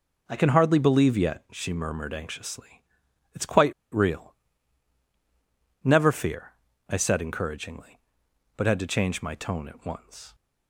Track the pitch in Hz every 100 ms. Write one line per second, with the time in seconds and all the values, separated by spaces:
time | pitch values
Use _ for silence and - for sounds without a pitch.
0 | _ _ _ 143 156 160 160 160 139 135
1 | 139 113 85 - _ - - 85 78 80
2 | 76 78 80 - - - - - _ _
3 | _ _ _ - - - 151 - _ 107
4 | 98 76 - _ _ _ _ _ _ _
5 | _ _ _ _ _ _ _ _ 135 156
6 | 151 - 82 - - _ _ _ _ 110
7 | - 90 82 - 85 76 - 80 - _
8 | _ _ _ _ _ - 104 98 92 -
9 | 92 90 82 78 - 85 73 - 90 82
10 | _ - - _ _ _